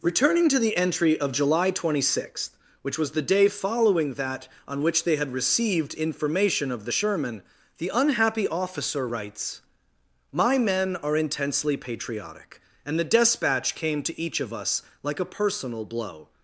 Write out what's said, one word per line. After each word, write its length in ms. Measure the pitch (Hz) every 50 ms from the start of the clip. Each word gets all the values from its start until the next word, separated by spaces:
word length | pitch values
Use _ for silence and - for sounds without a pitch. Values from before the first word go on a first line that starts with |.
Returning 480 | - 175 175 - 247 311 339 349 349 311
to 80 | 269
the 180 | 262 226 220 -
entry 420 | 175 180 185 - - 175 160 156 -
of 120 | 147 135
July 380 | 123 143 143 143 156 165 180 190
twenty 440 | 185 - - 160 151 143 131 - -
sixth, 440 | 131 - - _ - - - _ _ _ _ _ _
which 160 | _ 139 -
was 140 | - 156 139
the 100 | - 156
day 260 | 139 123 185 202 202
following 680 | 202 - - - 196 226 240 226 214 190 170 156 143 120
that 320 | 139 135 131 131 131 - - - - _
on 140 | - 139 143
which 220 | 147 165 160 - -
they 120 | 170 160
had 160 | 139 147 139
received 640 | 123 131 - - - - 233 220 190 165 151 135 -
information 800 | - 156 160 147 - 151 147 156 185 208 196 - - 147 135
of 140 | 127 110 104
the 60 | 117
Sherman, 540 | 110 - 208 214 208 175 139 120 117 101 - _ _ _ _ _ _ -
the 120 | 160 185
unhappy 540 | - 233 277 302 247 214 226 226 220 226 202
officer 600 | - 160 175 185 180 - 147 131 - - 143 131
writes: 560 | 120 120 113 104 104 - - - - - - _ _ _ _ _ _ _ _ _ _ _ _ _ _
"My 260 | - 156 196 240 269 269
men 380 | 240 208 185 185 190 190 185
are 180 | 170 - 147 151
intensely 600 | 156 156 147 - - 143 143 143 - - 151 143
patriotic, 840 | 139 - 127 117 107 - - 117 104 92 82 80 78 - _ - - _ _ _ _ _
and 140 | 143 156 165
the 60 | 170
despatch 720 | - 214 233 233 226 - - 170 147 135 127 - - -
came 260 | - 165 160 151 147
to 180 | 135 - 165 -
each 200 | 165 160 - -
of 120 | 131 104
us 300 | 113 107 98 - - - - - _ _
like 200 | - 143 151 -
a 100 | 175 -
personal 540 | - - 208 202 - - - 123 117 113 110
blow. 420 | 92 113 117 113 95 82 78 78 _ _ _